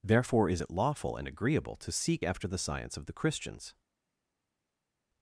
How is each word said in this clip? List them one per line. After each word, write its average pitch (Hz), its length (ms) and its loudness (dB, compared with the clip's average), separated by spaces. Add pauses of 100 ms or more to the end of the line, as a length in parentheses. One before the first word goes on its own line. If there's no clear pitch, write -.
Therefore 110 460 6
is 85 140 0
it - 100 -6
lawful 90 460 0
and 67 100 -6
agreeable 95 500 0
to - 140 -10
seek - 340 0
after 92 260 -2
the 90 100 -2
science 65 400 -4
of 73 80 -10
the - 80 -10
Christians. - 600 -4 (1500)